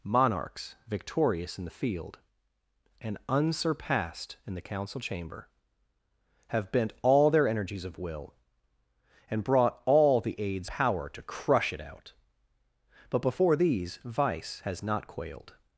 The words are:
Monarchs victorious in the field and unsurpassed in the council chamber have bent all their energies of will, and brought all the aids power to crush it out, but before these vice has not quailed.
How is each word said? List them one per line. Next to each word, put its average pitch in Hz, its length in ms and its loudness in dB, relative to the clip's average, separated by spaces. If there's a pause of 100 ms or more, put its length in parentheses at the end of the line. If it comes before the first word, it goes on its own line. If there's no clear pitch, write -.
Monarchs 110 720 0 (120)
victorious 101 720 -2
in 90 60 -6
the 85 60 -8
field 92 480 -6 (800)
and 110 180 -8 (120)
unsurpassed 143 1160 -2
in 101 80 -8
the 90 80 -6
council 101 400 -8
chamber 85 480 -10 (960)
have 107 240 -2
bent 113 300 0
all 143 280 6
their 147 180 4
energies 101 380 -2
of 87 120 -10
will, 80 380 -8 (920)
and 110 140 -2
brought 127 420 4
all 139 340 6
the - 200 -4
aids 95 300 -4
power 95 420 -2
to - 140 -14
crush - 500 0
it 76 80 -10
out, 73 340 -16 (960)
but 123 120 0
before 156 340 4
these 120 480 0
vice 117 560 -4
has 95 220 -6
not 104 240 -2
quailed. - 500 -12 (220)